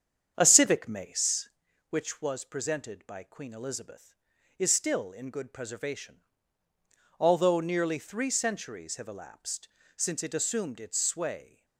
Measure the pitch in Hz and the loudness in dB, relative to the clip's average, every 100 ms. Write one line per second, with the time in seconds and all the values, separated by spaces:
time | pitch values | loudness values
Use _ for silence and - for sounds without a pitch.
0 | _ _ _ - 170 - 285 160 - 104 | _ _ _ 6 10 10 10 4 0 -10
1 | 92 - - - - _ _ _ _ 160 | -8 -2 -2 -2 -6 _ _ _ _ -6
2 | - - 143 131 - 143 127 151 120 95 | -4 -6 -6 -6 -8 -6 -4 -4 -6 -14
3 | - 98 95 - 135 110 131 123 107 - | -12 -14 -14 -14 -12 -8 -6 -6 -10 -20
4 | - _ _ _ _ _ 185 - 302 247 | -20 _ _ _ _ _ 2 2 2 0
5 | 98 95 131 139 127 - 117 117 143 135 | -2 -10 -10 -8 -10 -10 -10 -6 -6 -6
6 | - - _ _ _ _ _ _ _ _ | -12 -20 _ _ _ _ _ _ _ _
7 | _ _ 160 175 180 170 165 175 165 156 | _ _ 4 6 6 4 2 0 0 -2
8 | - 202 262 - 233 208 - 101 80 - | -6 -6 -2 0 -2 -4 -10 -12 -10 -10
9 | 107 101 76 - - - - _ _ - | -10 -12 -14 -14 -10 -10 -12 _ _ -4
10 | - 156 156 156 - 233 175 113 110 - | -4 -2 -4 -2 -2 -2 -4 -8 -4 0
11 | - - 156 92 64 _ _ | 0 0 -4 -4 -12 _ _